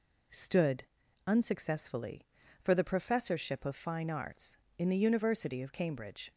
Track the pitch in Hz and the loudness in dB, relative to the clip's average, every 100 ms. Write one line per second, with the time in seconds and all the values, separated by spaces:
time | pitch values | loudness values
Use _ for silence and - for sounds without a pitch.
0 | _ _ _ - - 185 151 131 - _ | _ _ _ -4 4 4 4 0 -8 _
1 | _ _ - 226 226 196 - 156 - 123 | _ _ 2 2 2 -2 -2 -2 -2 -4
2 | 113 - _ _ - - - 185 175 185 | -6 -12 _ _ -20 -4 4 4 4 -2
3 | - 240 - 165 - 135 139 139 - 165 | 2 0 0 -2 -2 -4 -4 -6 -6 -4
4 | 160 151 - - - - _ - 180 185 | -4 -4 -6 -8 -12 -12 _ -2 0 4
5 | 220 226 220 220 143 127 135 - 170 131 | 4 4 2 0 -2 -4 -8 -4 -4 -4
6 | 104 - - | -8 -12 -14